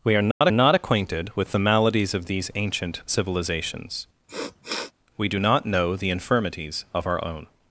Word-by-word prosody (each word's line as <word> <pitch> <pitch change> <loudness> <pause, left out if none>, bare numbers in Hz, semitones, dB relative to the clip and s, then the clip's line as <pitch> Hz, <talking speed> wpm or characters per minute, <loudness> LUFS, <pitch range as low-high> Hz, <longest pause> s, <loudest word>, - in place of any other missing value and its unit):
We 110 -3 +4
are 105 - +5
not 105 +3 +3
not 125 - +6
acquainted 100 - 0
with 95 -1 -2
the 105 - +1
maladies 110 -1 +3
of 90 -3 -3
these 95 -1 -4
ancient 95 -4 -3
civilizations, 90 -6 -3 1.1
we 105 -1 0
do 100 - -2
not 105 +2 +3
know 90 -3 +1
the 95 0 -2
infirmities 90 -5 -2
of - - -2
our - - -1
own. 80 -2 -9
100 Hz, 165 wpm, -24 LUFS, 90-105 Hz, 1.1 s, not